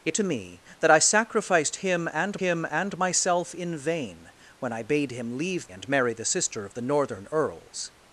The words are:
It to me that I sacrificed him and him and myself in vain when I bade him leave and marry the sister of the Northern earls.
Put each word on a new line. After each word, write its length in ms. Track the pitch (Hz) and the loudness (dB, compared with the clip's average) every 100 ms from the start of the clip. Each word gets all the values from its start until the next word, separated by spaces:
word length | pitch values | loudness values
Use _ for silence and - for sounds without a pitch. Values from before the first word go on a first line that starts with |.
It 140 | 160 | -2
to 120 | 185 | 0
me 380 | 196 127 90 87 - - | 0 -2 -6 -16 -20 0
that 100 | 160 | 6
I 100 | 156 | 8
sacrificed 760 | - 214 226 220 - 175 143 - | 8 4 2 -2 4 2 2 -2
him 300 | 190 175 165 | 0 0 0
and 260 | 151 190 | -2 -2
him 300 | 190 185 170 165 | -2 -2 -2 -2
and 260 | 151 196 180 | -2 -2 -2
myself 560 | 185 170 190 175 170 | 0 2 2 2 0
in 240 | 165 175 160 | -8 -6 -4
vain 540 | 143 170 117 82 82 - - - | -2 -2 -4 -10 -20 -20 -20 -8
when 140 | 123 | -6
I 80 | 113 | -4
bade 280 | 110 147 143 | 0 0 0
him 260 | 120 117 127 | -4 -6 -4
leave 320 | 180 180 - | -4 -4 -6
and 160 | 95 101 | -14 0
marry 240 | 139 123 | 2 2
the 120 | 113 | 0
sister 400 | 110 185 - 117 | -2 -2 -2 -4
of 80 | 101 | -8
the 80 | - | -6
Northern 460 | 123 147 135 101 101 | 0 0 0 -4 -2
earls. 600 | 156 123 82 - - - - - | 0 0 -4 -14 -12 -12 -14 -20